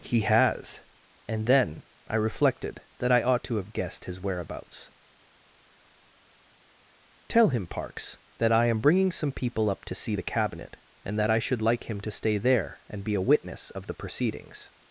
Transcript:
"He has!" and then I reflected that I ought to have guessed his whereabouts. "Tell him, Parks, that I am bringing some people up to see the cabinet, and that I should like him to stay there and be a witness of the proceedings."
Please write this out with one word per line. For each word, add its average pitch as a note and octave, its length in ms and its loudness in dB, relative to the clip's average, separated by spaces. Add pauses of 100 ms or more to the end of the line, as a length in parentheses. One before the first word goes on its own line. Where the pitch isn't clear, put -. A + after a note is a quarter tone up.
"He A#2 180 0
has!" G#2+ 600 0 (460)
and A2 180 -2
then A#2 380 2 (240)
I A2 80 -4
reflected - 640 0 (180)
that B2 120 0
I B2 100 4
ought B2 220 0
to A2+ 140 -2
have G2+ 160 -6
guessed F#2 320 -6
his F2+ 140 -8
whereabouts. F2+ 720 -6 (2250)
"Tell A3+ 220 4
him, A2 180 0
Parks, - 500 -8 (200)
that A2+ 140 4
I A#2 140 6
am A2+ 140 2
bringing F3 320 4
some D3 200 -2
people A2+ 380 0
up - 160 -4
to - 80 -8
see A2 220 -2
the G#2 100 -2
cabinet, - 540 -4 (280)
and G#2 140 -2
that G#2+ 120 2
I A2+ 80 4
should A2+ 220 -2
like A2+ 280 0
him G#2 120 -4
to G#2+ 100 -6
stay G#2+ 260 0
there G#2+ 520 2
and G2+ 140 -8
be G#2 120 0
a F#2+ 60 2
witness G2+ 500 0
of F#2+ 160 -8
the F2 80 -6
proceedings." - 760 -6 (200)